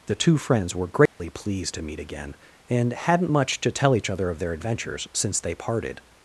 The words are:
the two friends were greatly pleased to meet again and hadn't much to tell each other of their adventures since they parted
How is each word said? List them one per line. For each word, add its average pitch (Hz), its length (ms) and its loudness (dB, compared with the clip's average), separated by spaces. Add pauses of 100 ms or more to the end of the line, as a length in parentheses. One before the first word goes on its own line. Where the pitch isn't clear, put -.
the 104 80 0
two 165 220 4
friends 104 380 0
were 90 120 -2
greatly 85 420 2
pleased 95 460 -6
to 85 60 -8
meet 78 180 -8
again 73 360 -12 (340)
and 120 240 2
hadn't 175 380 2
much 147 320 2
to 123 100 2
tell 135 240 4
each 107 160 0
other 92 180 -2
of 80 100 -4
their 85 140 -4
adventures 78 600 -6
since - 280 -2
they 85 140 -6
parted 85 460 -4 (240)